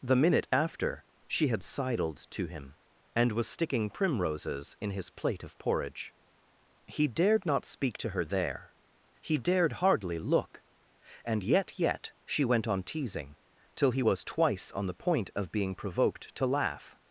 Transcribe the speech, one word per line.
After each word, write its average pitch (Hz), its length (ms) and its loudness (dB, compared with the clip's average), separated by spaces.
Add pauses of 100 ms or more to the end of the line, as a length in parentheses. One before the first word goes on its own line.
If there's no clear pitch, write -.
The 131 120 4
minute 139 360 4
after, 113 540 -2 (220)
she 151 220 0
had 110 120 0
sidled 90 720 -2
to 98 140 -2
him, 73 320 -10 (400)
and 120 160 4
was 113 160 0
sticking 113 400 -2
primroses 80 880 0
in 101 120 -4
his 95 180 -4
plate 113 340 -4
of 82 140 -14
porridge. 80 560 -4 (760)
He 151 220 0
dared 196 360 2
not 147 200 2
speak - 320 -2
to 107 140 -2
her 92 120 0
there: 82 520 -2 (460)
he 156 160 0
dared 170 460 0
hardly 104 340 2
look; 120 460 0 (640)
and 110 180 0
yet 147 340 0
yet - 360 -2 (120)
she - 200 0
went 113 200 2
on 98 160 0
teasing, 87 540 -6 (400)
till 135 160 4
he 127 120 0
was 107 220 4
twice 143 480 0
on 101 140 -2
the 90 160 -4
point 139 340 0
of 98 160 -2
being 95 240 0
provoked 104 600 -2
to 139 100 -2
laugh. 123 500 -2 (160)